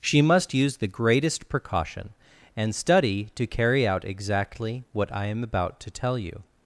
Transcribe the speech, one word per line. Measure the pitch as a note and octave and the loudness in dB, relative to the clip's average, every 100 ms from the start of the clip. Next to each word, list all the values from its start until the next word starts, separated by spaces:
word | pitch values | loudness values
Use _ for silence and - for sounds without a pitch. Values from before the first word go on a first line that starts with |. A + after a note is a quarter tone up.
She | - D3 | 4 4
must | D3+ F3+ - | 6 4 2
use | C3 C#3 - | 0 0 0
the | G#2 | -6
greatest | - A2+ B2+ D#3+ - - | 0 4 4 2 -4 -6
precaution, | C#3 - F2+ D#2+ - - - _ - - - | -6 -2 -2 -2 -8 -14 -18 _ -20 -14 -4
and | A2 | -4
study | G#2+ - F#3 C3 G2 G#2 | -2 4 4 4 -2 -6
to | - A#2 | -6 -4
carry | - A#2 C3+ A2+ | 0 2 4 2
out | F#2+ | 0
exactly | - G2 G2+ G2+ G2 - A2 B2 B2 | -4 -8 -2 -2 -2 -6 -8 -8 -6
what | G#2+ G2 | -4 -2
I | G2+ G2+ | -2 -4
am | A2 | -4
about | A#2 G2 F2 - | -2 -2 -2 -6
to | - | -16
tell | - B2+ B2+ | -6 -4 -2
you. | F2 - - _ | -6 -12 -18 _